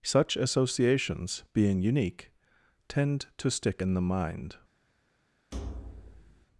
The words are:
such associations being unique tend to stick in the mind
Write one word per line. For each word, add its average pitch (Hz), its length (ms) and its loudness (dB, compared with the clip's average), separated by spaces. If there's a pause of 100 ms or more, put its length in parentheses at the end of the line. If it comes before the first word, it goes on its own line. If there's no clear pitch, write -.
such - 320 2
associations 127 1080 0 (100)
being 101 300 4
unique 110 480 0 (560)
tend 143 400 -2 (100)
to 131 140 -2
stick - 320 -2
in 92 140 0
the 90 60 0
mind 90 580 -4 (2000)